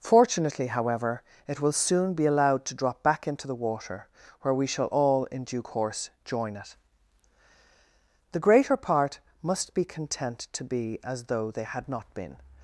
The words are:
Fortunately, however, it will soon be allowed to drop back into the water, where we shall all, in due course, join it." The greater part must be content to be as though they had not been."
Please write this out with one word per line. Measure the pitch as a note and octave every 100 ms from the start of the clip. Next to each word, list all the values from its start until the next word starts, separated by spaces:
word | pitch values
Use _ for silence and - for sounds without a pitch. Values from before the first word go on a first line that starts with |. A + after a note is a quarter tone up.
Fortunately, | - A3+ A#3+ - D#3 - B2+
however, | A#2+ A#2 A#2 A#2 A#2 _ - -
it | C#3+
will | D3
soon | D3 - F3+ F#3
be | E3
allowed | D3+ D3 C#3+ C3+
to | -
drop | C3 C3 -
back | D3+ D3+ -
into | C#3+ C#3
the |
water, | B2 A#2 A2 - F#2 - _ - _
where | C3+
we | C3 C3+
shall | - B2+
all, | C#3+ C#3+ C3+ -
in | C3+
due | B2+ B2
course, | - A2+ G#2+ - - _
join | - A#2+ A2 G2+
it." | - - _ _ _ _ _ _ _ _ _ _ _ _ _ _ _
The | F3
greater | G3 A3+ C#4 -
part | - D3+ C#3+ - _ _
must | D#3+ F#3 -
be | -
content | F3+ - D3+ - B2+ A#2+ -
to | -
be | C3 B2 A2+ A2+
as | - C3
though | A#2+ A#2 A2
they | A2+
had | A2 B2+ -
not | B2 -
been." | - F2 C2+ - -